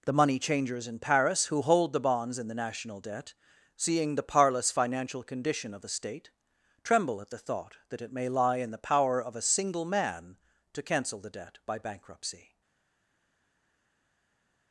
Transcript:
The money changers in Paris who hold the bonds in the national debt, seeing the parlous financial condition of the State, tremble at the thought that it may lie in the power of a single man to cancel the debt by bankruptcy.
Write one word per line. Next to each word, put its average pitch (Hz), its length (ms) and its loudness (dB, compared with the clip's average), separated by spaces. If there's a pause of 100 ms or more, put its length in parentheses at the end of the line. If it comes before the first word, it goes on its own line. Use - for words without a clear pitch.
The 139 80 0
money 143 260 4
changers 127 480 -2
in 117 100 -10
Paris 143 480 2
who 147 160 0
hold 160 320 4
the 147 60 0
bonds 123 400 0
in 117 80 -6
the 113 80 -8
national 113 460 -8
debt, 107 340 -12 (420)
seeing 160 380 0
the 143 80 0
parlous 135 480 6
financial 127 500 0
condition 127 540 -4
of 101 80 -14
the 104 80 -14
State, - 420 -8 (540)
tremble 151 360 2
at - 100 -14
the 113 80 -10
thought 95 380 -6 (120)
that 120 120 -8
it 117 120 -12
may 127 160 -4
lie 127 280 4
in 120 140 -4
the 113 60 -8
power 135 440 2
of 117 140 -10
a 117 60 -6
single 175 440 0
man 95 520 -4 (340)
to 143 120 -8
cancel 127 360 -2
the 101 100 -14
debt 92 360 -14
by 110 140 -4
bankruptcy. - 760 -12 (2250)